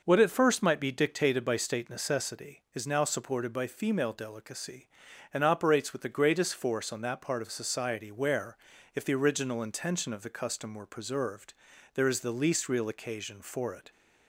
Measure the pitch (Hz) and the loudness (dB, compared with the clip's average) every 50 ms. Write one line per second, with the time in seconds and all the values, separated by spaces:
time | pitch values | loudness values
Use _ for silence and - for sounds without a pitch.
0 | _ - 175 196 220 180 - - 254 254 220 - 208 175 151 147 143 135 131 - | _ 6 8 8 8 6 6 4 6 6 6 4 4 4 4 4 0 -4 2 2
1 | 151 143 - - 151 139 127 127 117 123 120 110 - - 139 120 120 - 120 113 | 0 0 2 2 4 4 4 4 2 2 0 0 0 -2 -2 -4 -4 -6 -10 -8
2 | - - 147 131 - - 120 - - 143 135 _ _ _ _ 135 113 139 147 147 | -2 0 0 0 0 -4 -8 -10 -14 -18 -18 _ _ _ _ -8 -4 -2 0 0
3 | 151 - - 135 - - 135 123 117 120 117 131 127 123 - - 214 220 220 180 | 0 0 -2 -4 -4 -2 -4 -2 -2 -4 -4 -4 -6 -6 -6 -4 -2 0 0 0
4 | 131 113 110 - 113 110 107 110 _ - 135 - - - 127 127 - _ _ - | 0 -2 -4 -8 -12 -12 -12 -16 _ -14 -12 -12 -12 -12 -14 -16 -20 _ _ -20
5 | - - - - - - - 139 147 156 170 165 - 160 151 143 131 - - 127 | -20 -20 -20 -20 -20 -8 -2 2 4 4 4 4 6 6 6 6 4 0 -10 -8
6 | - 123 117 143 143 151 165 170 175 - - - - 127 113 107 - - 120 107 | -8 -6 0 4 4 4 4 4 0 -2 -2 -2 -2 -2 -2 -2 -4 -6 -8 -6
7 | 113 120 127 - - - 127 120 110 107 - - 117 - - 131 123 123 117 107 | -4 -6 -6 -6 -4 -4 -4 -4 -4 -8 -10 -8 -4 -4 -4 -2 -2 -2 -4 -4
8 | 110 104 104 113 139 147 143 113 98 113 113 _ - - - - - _ _ 139 | -6 -12 -6 -2 0 0 0 0 -2 -6 -14 _ -20 -20 -20 -20 -20 _ _ -6
9 | - - 139 131 139 147 139 139 139 127 123 117 113 110 - - - 170 180 165 | 0 0 2 4 4 4 4 2 -2 -2 -2 -4 -4 -6 -8 -6 -4 -2 -2 -2
10 | - 131 110 101 104 117 - - 127 117 - - - 110 107 107 101 _ - 120 | -4 -6 -8 -8 -10 -12 -8 -6 -6 -6 -6 -6 -8 -10 -10 -12 -14 _ -12 -12
11 | 107 104 131 139 131 107 98 107 - - - _ - - - - - - _ - | -8 -4 -4 -2 -2 -4 -6 -10 -18 -20 -20 _ -20 -20 -20 -20 -20 -6 _ 2
12 | 135 135 127 123 - 120 117 123 143 165 165 - - - 127 120 110 107 113 - | 2 2 2 0 -2 -2 -2 2 2 2 2 2 0 0 0 0 0 -2 -4 -6
13 | - 120 113 107 95 - 104 98 95 - - 135 123 110 90 82 - - _ _ | -8 -8 -8 -8 -8 -12 -12 -14 -16 -10 -6 -6 -4 -4 -6 -10 -16 -20 _ _
14 | _ _ _ _ _ | _ _ _ _ _